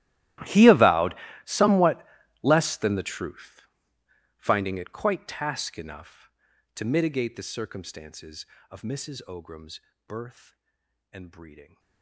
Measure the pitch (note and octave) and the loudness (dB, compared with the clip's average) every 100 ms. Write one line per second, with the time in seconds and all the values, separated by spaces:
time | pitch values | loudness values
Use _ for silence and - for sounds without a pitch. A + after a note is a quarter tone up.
0 | _ _ _ - - G3 A#3 D3 G#2 E2 | _ _ _ -18 2 8 10 10 6 6
1 | F2 - - - - - G#3 G3 E3+ C#3 | -2 -4 -20 -20 -12 2 4 6 4 0
2 | - _ _ _ B2 D#3 - - G#2+ G2 | -12 _ _ _ 2 2 2 -4 -4 -4
3 | F2 - E2+ - - - _ _ _ _ | -6 -10 -10 -12 -20 -20 _ _ _ _
4 | _ _ _ _ - G#2 F#2+ F#2 - - | _ _ _ _ 0 0 0 -8 -10 -4
5 | G#3 G3 - - D3+ C#3 - - D#2 D2+ | -4 -4 -10 -8 -8 -6 -10 -12 -14 -16
6 | - - _ _ _ _ _ - G#2+ D#3 | -20 -20 _ _ _ _ _ -8 -4 -2
7 | D#3+ C3 A#2+ - - - A2 G2 F2 - | -2 -4 -6 -10 -12 -10 -10 -12 -14 -16
8 | D2+ - D#2+ D#2 - - _ F#2 - C#3 | -18 -18 -20 -20 -20 -20 _ -14 -10 -10
9 | - C3+ - F2+ E2 D#2+ D#2 - _ _ | -10 -16 -14 -16 -14 -16 -16 -20 _ _
10 | _ A2 B2 - - _ _ _ _ _ | _ -14 -14 -20 -20 _ _ _ _ _
11 | _ G2 F2+ F2 E2 D2 C#2+ _ _ _ | _ -20 -20 -20 -20 -20 -20 _ _ _